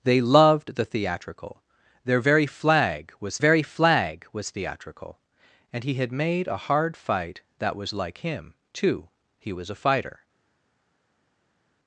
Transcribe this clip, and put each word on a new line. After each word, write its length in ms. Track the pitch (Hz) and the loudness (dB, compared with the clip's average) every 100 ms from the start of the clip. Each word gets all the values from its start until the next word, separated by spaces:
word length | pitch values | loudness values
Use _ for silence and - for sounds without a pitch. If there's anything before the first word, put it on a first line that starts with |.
They 160 | 127 127 | 2 2
loved 580 | 120 143 156 156 - 131 | 6 8 8 4 -2 -6
the 80 | |
theatrical. 760 | 113 113 95 87 - 85 - - _ _ _ _ | -4 -4 -4 -6 -10 -14 -16 -16 _ _ _ _
Their 140 | 123 127 | -2 0
very 280 | 127 151 143 | 4 2 2
flag 640 | - 151 156 110 76 80 - | 0 2 4 2 -2 -12 -12
was 180 | 101 - | -10 0
very 260 | 151 160 | 4 4
flag 640 | 147 - 165 143 87 80 - | 0 2 4 4 0 -8 -12
was 180 | 107 - | -10 -8
theatrical. 680 | 104 85 - - - 82 - _ _ _ _ _ | -8 -8 -8 -16 -16 -18 -18 _ _ _ _ _
And 140 | 120 | -8
he 100 | 127 | -6
had 180 | 131 127 | -4 -4
made 340 | 131 165 175 180 | -2 -2 -2 -4
a 180 | 98 | -8
hard 320 | - 147 165 160 | 0 0 0 -6
fight 440 | - 98 85 - _ _ | -4 -2 -4 -12 _ _
That 180 | 107 85 | -6 -4
was 160 | 98 | -8
like 260 | 101 90 - | -6 -8 -8
him, 360 | 165 127 80 _ _ | -10 -10 -12 _ _
too; 360 | - 190 95 - _ _ _ | -2 -2 -2 -8 _ _ _
he 140 | 110 | -10
was 160 | 90 92 | -8 -10
a 60 | |
fighter. 480 | 101 139 135 - - _ _ _ _ _ _ _ _ _ _ _ _ _ _ _ _ | -2 0 0 -2 -16 _ _ _ _ _ _ _ _ _ _ _ _ _ _ _ _